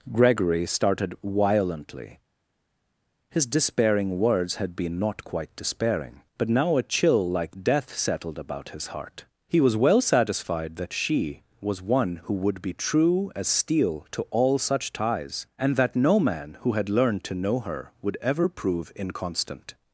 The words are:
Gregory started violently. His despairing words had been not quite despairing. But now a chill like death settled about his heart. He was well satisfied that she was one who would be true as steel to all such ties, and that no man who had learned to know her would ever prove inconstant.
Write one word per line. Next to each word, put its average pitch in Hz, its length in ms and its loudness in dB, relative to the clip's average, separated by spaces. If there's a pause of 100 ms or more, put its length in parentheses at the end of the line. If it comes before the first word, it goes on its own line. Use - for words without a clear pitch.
(100)
Gregory 107 540 4
started 98 580 0
violently. 98 960 0 (1120)
His 151 160 0
despairing 107 760 2
words 98 360 2
had 90 200 -4
been 87 220 -2
not 104 260 -2
quite 82 320 -6
despairing. 78 680 -4 (160)
But 113 120 0
now 139 280 2
a 120 60 0
chill 113 460 2
like 87 360 -4
death 135 340 0
settled 82 420 -4
about 69 300 -10
his - 180 -10
heart. - 380 -12 (220)
He 170 140 2
was 120 160 6
well 160 240 6
satisfied 90 760 0
that 87 180 -6
she 90 500 -4 (180)
was 98 200 -4
one 92 440 0
who - 80 -2
would 95 280 0
be 90 120 -4
true 180 640 0
as 98 120 -4
steel 92 640 0
to - 120 -6
all 131 360 2
such - 340 -2
ties, 104 540 -4 (100)
and 135 200 0
that 127 180 2
no 151 240 4
man 78 420 -2
who 123 120 0
had 101 160 -2
learned 110 340 2
to - 120 -6
know 98 260 0
her 80 300 -8 (100)
would 98 200 -2
ever 151 280 0
prove 85 460 -2
inconstant. 90 800 -6 (180)